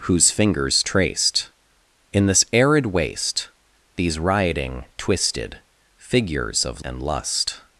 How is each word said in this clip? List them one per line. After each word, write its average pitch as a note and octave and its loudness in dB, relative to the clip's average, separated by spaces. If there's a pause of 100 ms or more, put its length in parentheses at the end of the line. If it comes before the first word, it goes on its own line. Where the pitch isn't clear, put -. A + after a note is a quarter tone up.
Whose F2 4
fingers D2 2
traced, - -2 (600)
In G2+ 4
this G2 4
arid C3+ 4
waste, E2 -2 (480)
These E2 0
rioting, D#2+ -2 (120)
twisted, - -4 (360)
figures D2+ -2
of B1 -8
and B1+ -8
lust. - -4 (140)